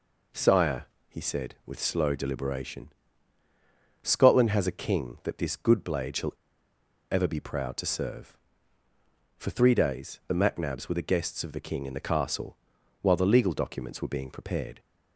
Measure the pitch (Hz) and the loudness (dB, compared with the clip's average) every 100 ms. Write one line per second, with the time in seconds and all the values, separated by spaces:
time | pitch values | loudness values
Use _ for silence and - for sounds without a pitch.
0 | _ _ _ - - 95 82 64 - _ | _ _ _ 0 4 6 4 0 -8 _
1 | _ 80 - 73 64 - - 69 - 85 | _ -10 -6 -6 -8 -12 -14 -8 -6 0
2 | 76 69 69 64 67 67 67 62 60 _ | 0 0 -4 -4 -4 -4 -8 -12 -16 _
3 | _ _ _ _ _ _ _ _ _ _ | _ _ _ _ _ _ _ _ _ _
4 | - - 131 123 117 104 92 - - 90 | -6 6 6 8 4 2 0 -4 -2 -2
5 | 64 58 - - 78 - - 113 82 73 | -2 -8 -8 -4 -4 0 2 2 2 -4
6 | 67 73 78 - _ _ _ _ _ _ | -4 -4 -6 -8 _ _ _ _ _ _
7 | _ 95 90 76 - 71 64 62 - - | _ 0 0 -2 -4 -4 -4 -6 -6 -4
8 | 65 57 - _ _ _ _ _ _ _ | -4 -6 -16 _ _ _ _ _ _ _
9 | _ _ _ _ - - 123 107 76 64 | _ _ _ _ -6 4 6 6 2 0
10 | 69 - _ 87 98 - 76 65 - 85 | -10 -16 _ 2 2 2 -4 -6 -4 -4
11 | 80 90 - - 80 69 - 73 67 67 | 0 -2 -2 -8 -8 -8 -6 -6 -4 -8
12 | - 80 69 - - - _ _ _ _ | -2 0 0 -4 -8 -12 _ _ _ _
13 | 98 87 92 123 101 80 69 - 62 - | 2 4 6 4 4 -2 -4 -4 -10 -8
14 | 69 69 67 - - 85 58 58 _ _ | -6 -4 -6 -10 -6 -4 -4 -12 _ _
15 | _ | _